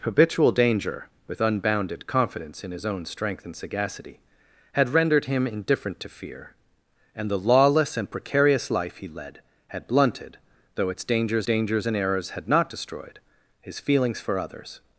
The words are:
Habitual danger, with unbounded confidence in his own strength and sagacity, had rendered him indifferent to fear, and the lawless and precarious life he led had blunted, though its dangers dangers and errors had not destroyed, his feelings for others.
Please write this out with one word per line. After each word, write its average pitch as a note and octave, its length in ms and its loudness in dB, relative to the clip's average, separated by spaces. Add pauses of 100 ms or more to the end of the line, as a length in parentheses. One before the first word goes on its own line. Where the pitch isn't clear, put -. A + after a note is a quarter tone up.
Habitual C#3+ 500 4
danger, G2+ 580 0 (180)
with - 140 -6
unbounded G#2 640 0
confidence F2 560 -2
in F#2 80 -8
his F2 160 -6
own F#2+ 180 -4
strength G2+ 400 -6
and E2+ 100 -10
sagacity, G2 640 -6 (520)
had C3+ 180 2
rendered D3+ 360 2
him C3 200 0
indifferent G#2+ 540 -2
to - 100 -12
fear, - 460 -14 (600)
and G#2+ 140 -4
the G2+ 80 2
lawless C#3 600 4
and G#2+ 120 -4
precarious C#3 640 2
life F2+ 260 -2
he G2 100 -10
led D2 340 -12 (260)
had F2+ 200 -10
blunted, B2 520 2 (340)
though F#2+ 160 0
its - 160 -6
dangers A2+ 420 0
dangers A2 440 0
and A2+ 80 0
errors F#2+ 360 -2
had F2+ 180 -10
not D#3 220 2
destroyed, - 500 -12 (400)
his - 200 -14
feelings B2+ 420 0
for G2 180 -2
others. - 400 -12 (180)